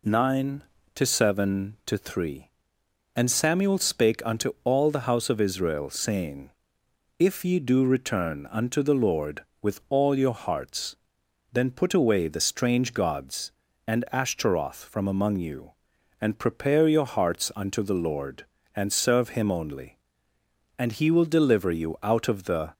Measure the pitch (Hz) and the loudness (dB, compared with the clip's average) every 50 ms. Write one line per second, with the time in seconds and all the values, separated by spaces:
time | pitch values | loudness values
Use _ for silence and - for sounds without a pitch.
0 | - 107 107 113 127 131 135 135 135 139 139 143 - _ _ _ _ _ _ - | 0 2 2 2 2 2 0 0 -2 -4 -6 -8 -12 _ _ _ _ _ _ -2
1 | 139 - - - 117 104 98 101 101 98 98 98 98 101 110 _ _ - 110 101 | 0 0 2 4 4 4 4 2 0 0 0 0 -2 -6 -10 _ _ -6 -6 -6
2 | - - - 104 85 80 69 67 - _ _ _ _ _ _ _ _ _ _ _ | -6 -6 -4 -2 -2 -2 -6 -10 -16 _ _ _ _ _ _ _ _ _ _ _
3 | _ _ _ 123 123 123 - - - 156 165 185 196 196 196 185 - - - - | _ _ _ -2 0 0 0 0 2 2 2 2 2 0 0 0 0 -4 2 4
4 | 120 110 110 - - 113 113 113 - - - _ _ 123 131 135 147 151 147 143 | 4 4 4 2 -4 -4 -4 -2 -4 -6 -6 _ _ 0 2 2 2 2 0 0
5 | 120 131 120 120 - - 123 107 104 98 90 92 90 82 78 73 71 69 - - | 0 0 0 0 0 -2 0 2 0 0 0 0 -2 0 0 -2 -4 -6 -8 -6
6 | - - 107 95 87 76 71 69 67 69 _ _ _ _ _ _ _ _ _ _ | -4 -2 -2 -2 -4 -4 -8 -12 -16 -18 _ _ _ _ _ _ _ _ _ _
7 | _ _ _ _ 170 190 - - - 180 180 170 139 120 127 131 131 127 131 131 | _ _ _ _ 2 2 2 -2 -2 0 0 0 2 2 4 4 4 4 2 0
8 | 131 - 120 95 87 82 78 71 71 - 110 110 117 123 - 151 135 143 147 131 | 0 -2 -2 -2 -2 -2 -4 -8 -10 -6 -4 -4 -4 -2 -2 0 2 2 2 2
9 | 117 98 82 78 73 76 73 - - _ _ _ - 104 - - _ _ 135 135 | 4 2 2 0 -2 -4 -8 -12 -16 _ _ _ -4 -4 -4 -4 _ _ 0 2
10 | 143 143 143 135 135 131 113 - - - 85 71 65 _ - - - - - _ | 2 2 2 2 0 -2 -2 -4 -4 -4 -4 -4 -6 _ -10 -8 -8 -10 -12 _
11 | _ _ _ _ _ _ _ _ _ _ - 120 127 131 127 - 185 180 - 185 | _ _ _ _ _ _ _ _ _ _ -2 0 0 0 0 -2 -2 2 2 2
12 | 139 113 104 95 85 80 76 80 - - - - 131 120 120 120 131 123 - - | 4 4 4 2 2 -2 -2 -2 -4 -4 -2 0 0 2 2 2 0 0 -2 -2
13 | 95 82 73 71 67 65 - - - - _ _ _ _ _ _ _ - 110 120 | 0 0 -2 -4 -8 -10 -12 -12 -12 -12 _ _ _ _ _ _ _ -2 -2 -2
14 | 120 - - 127 131 - - - - 110 90 80 71 67 - - - - - 110 | -2 -2 -4 -4 -2 -4 -4 -2 0 2 2 2 -2 -4 -8 -14 -20 -8 -6 -4
15 | 98 98 98 98 101 107 104 92 85 80 71 65 - - _ _ _ _ _ _ | -2 -2 0 0 0 0 0 -2 -4 -6 -8 -10 -14 -18 _ _ _ _ _ _
16 | _ _ _ _ 107 107 107 _ - 117 - _ - 139 143 151 160 160 151 156 | _ _ _ _ -4 -4 -4 _ -4 -4 -4 _ -2 0 2 4 4 4 4 2
17 | 143 120 - 110 92 87 87 - - - - 101 98 98 - 113 104 95 98 90 | 0 0 0 0 0 0 0 -2 -6 -8 -6 -6 -6 -4 -2 -4 -2 0 -2 0
18 | 85 80 76 71 69 69 67 - - _ _ _ _ _ _ 104 101 104 - - | 0 -2 -2 -4 -6 -8 -12 -16 -20 _ _ _ _ _ _ -6 -4 -2 -2 0
19 | - 127 120 123 123 - - 120 107 101 92 85 80 76 69 67 64 - _ _ | 2 4 4 2 2 0 -2 -2 0 0 0 -2 -4 -6 -8 -10 -12 -16 _ _
20 | _ _ _ _ _ _ _ _ _ _ _ _ _ _ _ - 123 117 107 - | _ _ _ _ _ _ _ _ _ _ _ _ _ _ _ -4 -4 -4 -2 0
21 | 151 156 165 170 170 156 160 160 156 131 117 101 92 92 85 82 80 80 80 - | 2 4 4 4 4 4 4 4 6 6 6 4 4 0 -2 0 -4 -6 -6 -4
22 | - 104 117 113 - - 110 98 90 - 90 82 80 78 - | 0 0 0 2 2 0 -2 -2 -2 -2 -2 -2 -2 -4 -8